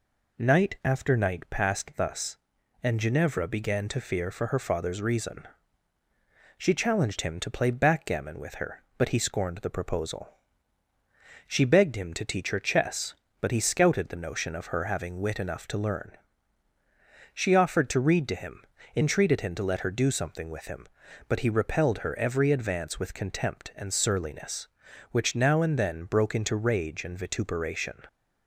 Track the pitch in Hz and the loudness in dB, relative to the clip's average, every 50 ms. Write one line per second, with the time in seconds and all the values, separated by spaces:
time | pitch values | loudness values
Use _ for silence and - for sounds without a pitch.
0 | _ _ _ _ _ _ _ - 117 123 139 170 196 202 - - - 131 135 - | _ _ _ _ _ _ _ -2 4 6 6 6 4 2 -2 -2 0 0 0 2
1 | - - 131 117 104 92 92 85 - _ - - 104 98 98 - - - - - | 2 2 4 4 4 2 0 -4 -8 _ -2 0 2 2 0 -2 -6 -10 -4 -2
2 | 92 78 - - - - - _ _ _ _ _ _ _ _ _ - 123 113 110 | -2 -2 -2 -6 -8 -8 -10 _ _ _ _ _ _ _ _ _ -2 0 0 2
3 | 110 113 117 151 170 156 - - 85 - - 107 107 107 101 101 101 104 - 123 | 2 2 4 4 2 2 0 -2 -2 -2 -4 -4 -2 0 -2 -2 -2 -2 -4 -6
4 | - - 98 90 87 92 - - 117 113 - 131 - - 92 85 92 90 90 104 | -4 -2 -2 -2 -2 -4 -2 -4 -2 -2 -2 -4 0 0 -2 0 0 -4 -4 -2
5 | 104 113 120 113 - - - - - - - _ _ _ _ _ _ _ _ _ | 0 0 0 0 -2 -6 -10 -12 -18 -20 -20 _ _ _ _ _ _ _ _ _
6 | _ _ _ _ _ _ _ _ - - _ _ - - 180 - - 233 220 214 | _ _ _ _ _ _ _ _ -20 -20 _ _ 0 0 0 2 0 0 2 2
7 | 143 107 98 - - 85 80 90 - - - - 123 127 123 127 143 151 165 151 | 2 0 0 -4 -6 -6 -6 -6 -8 -8 -4 -2 0 -2 0 4 4 4 4 2
8 | _ - 90 73 69 73 80 82 76 76 - - - - - - _ _ _ _ | _ -4 -4 -4 -4 -8 -10 -10 -12 -12 -8 -8 -8 -8 -8 -16 _ _ _ _
9 | 127 - - 117 - - - 107 95 90 85 - - 90 - 92 87 - - 85 | 0 0 2 0 0 0 -2 -2 -2 -2 -4 -6 -6 -4 -4 -4 -4 -2 -2 -2
10 | 80 78 - - - - _ _ _ _ _ _ _ _ _ _ _ _ _ _ | -2 -4 -8 -12 -12 -16 _ _ _ _ _ _ _ _ _ _ _ _ _ _
11 | _ _ _ _ _ - - - _ _ - - 135 123 147 190 202 156 113 104 | _ _ _ _ _ -20 -20 -20 _ _ 2 2 4 6 8 6 6 4 0 -6
12 | 92 85 82 - 107 - - 98 - - - 98 - - - 175 - - - - | -8 -6 -6 -6 -6 -4 -4 -4 -4 -2 -4 -2 -2 2 2 2 2 2 -4 -6
13 | - - - _ _ _ _ _ - - 120 113 - - - - 175 180 - 101 | -8 -8 -10 _ _ _ _ _ -2 0 0 0 0 0 2 4 4 4 4 2
14 | 87 - - 87 82 80 - - - 92 82 80 - - - 85 85 104 101 87 | -2 -4 -6 -8 -8 -6 -6 -6 -6 -6 -6 -8 -6 -4 -2 -2 -2 -2 -2 -4
15 | 90 87 87 90 98 107 104 - 101 90 82 - - - - 104 104 107 98 - | -4 -6 -6 -4 -4 -2 -2 -2 -4 -4 -6 -8 -8 -6 -4 -2 0 -2 -2 -4
16 | - - - _ _ _ _ _ _ _ _ _ _ _ _ _ _ _ _ _ | -6 -12 -18 _ _ _ _ _ _ _ _ _ _ _ _ _ _ _ _ _
17 | _ _ - - - - _ - - 196 185 190 185 - - 170 143 - - 131 | _ _ -20 -20 -20 -16 _ -4 2 4 6 6 6 4 2 0 0 2 2 2
18 | 127 151 170 175 139 - 92 - - 82 - - - _ _ _ - - - - | 4 6 4 4 2 0 -6 -6 -6 -12 -14 -16 -20 _ _ _ -20 -4 0 0
19 | 156 147 - - 202 180 139 - - 95 85 - 101 95 92 - - 120 107 117 | 2 2 4 4 4 4 4 2 2 -4 -4 -2 0 0 0 0 -2 -4 0 2
20 | 131 139 131 - 85 76 - - 80 80 80 71 - - 76 - 57 - _ _ | 2 2 2 0 -4 -6 -6 -10 -10 -10 -10 -10 -10 -10 -12 -12 -12 -20 _ _
21 | - - - - - _ 120 - - 117 107 110 104 - - 160 156 135 104 - | -20 -20 -20 -20 -4 _ -2 2 2 2 2 2 0 2 2 2 4 4 2 0
22 | - 82 71 - - 123 123 135 139 143 143 131 113 104 90 85 82 76 - - | -2 -4 -2 0 -2 0 2 2 4 4 2 2 0 -2 -2 -2 -4 -6 -4 -6
23 | 95 - - - 107 92 - - - 104 - _ - - - - 104 98 - - | -6 -6 -4 -6 -6 -6 -4 -2 -4 -4 -4 _ -18 -18 -12 -10 -8 -4 -2 0
24 | - 113 101 92 82 76 - - - - - - - _ _ _ _ - - - | 2 2 2 0 0 -4 -8 -12 -10 -10 -10 -10 -10 _ _ _ _ -20 -20 -20
25 | - _ - 120 113 - - 120 123 139 151 156 165 160 151 120 104 87 80 82 | -20 _ -2 0 0 0 2 4 4 6 6 4 4 2 2 2 2 0 0 -4
26 | 85 - - 107 107 104 - 113 107 - 110 107 107 120 117 95 82 78 73 - | -6 2 4 4 4 4 2 -2 0 0 -2 0 2 2 2 2 0 -2 -6 -8
27 | - 87 87 92 92 - - - 107 - 92 82 80 80 85 - - - - - | -8 -8 -6 -6 -6 -4 -2 -4 -2 -2 -2 -2 -2 -2 -4 -4 -6 -8 -8 -14
28 | - - _ _ _ _ _ _ _ | -20 -20 _ _ _ _ _ _ _